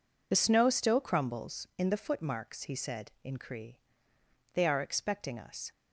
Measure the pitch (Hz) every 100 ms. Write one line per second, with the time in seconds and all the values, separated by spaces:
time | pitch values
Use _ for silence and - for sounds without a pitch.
0 | _ _ _ 190 - 226 247 - 220 240
1 | - 165 127 120 143 - - - 185 202
2 | - 294 156 117 113 - - 131 - 117
3 | 104 _ 131 131 - 117 113 123 _ _
4 | _ _ _ _ _ - 170 139 143 -
5 | - 202 - 120 80 - - _ _